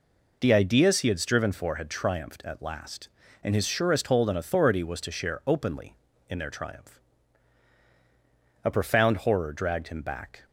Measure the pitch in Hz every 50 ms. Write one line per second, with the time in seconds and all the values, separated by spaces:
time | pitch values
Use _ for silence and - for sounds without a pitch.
0 | _ _ _ _ _ _ _ _ - 123 110 104 101 92 117 127 165 196 185 -
1 | - 120 101 85 - - 120 120 110 101 92 - 87 85 76 78 80 78 - -
2 | - 104 92 82 73 - - - - 87 78 - 76 78 80 73 - - - -
3 | - _ _ _ _ - - _ - 104 104 107 95 - - - 175 180 160 139
4 | - - 131 120 120 107 92 87 82 - - 185 160 127 104 92 85 82 87 80
5 | - 87 82 - - 85 78 - _ 131 156 143 - 98 76 - 50 50 - _
6 | _ _ _ _ _ _ - 87 80 73 - - 82 - - - - - - _
7 | _ _ _ _ _ _ _ _ _ _ _ _ _ _ _ _ _ _ _ _
8 | _ _ _ _ _ _ _ _ _ _ _ _ _ 113 - 107 92 - - 110
9 | 110 113 110 90 - 117 107 92 82 76 73 - 95 87 85 85 82 - 85 80
10 | 73 73 69 60 - - - - - _